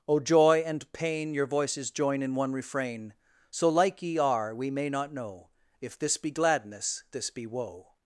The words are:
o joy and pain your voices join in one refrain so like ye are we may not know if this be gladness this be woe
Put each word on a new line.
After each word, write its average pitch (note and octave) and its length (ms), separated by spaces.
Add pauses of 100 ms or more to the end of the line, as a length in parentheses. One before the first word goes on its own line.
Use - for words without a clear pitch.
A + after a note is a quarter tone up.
o D3+ 120
joy D#3+ 460
and D#3 280
pain D#3 420
your C#3 100
voices C#3+ 460
join C#3 320
in C3 100
one C3 200
refrain B2 600 (380)
so - 180
like F3+ 320
ye E3+ 160
are A#2 380
we C3 160
may C#3+ 180
not C#3+ 240
know G#2 360 (300)
if - 200
this D3+ 180
be D#3 140
gladness C3+ 800
this - 180
be A#2+ 160
woe G#2+ 460 (140)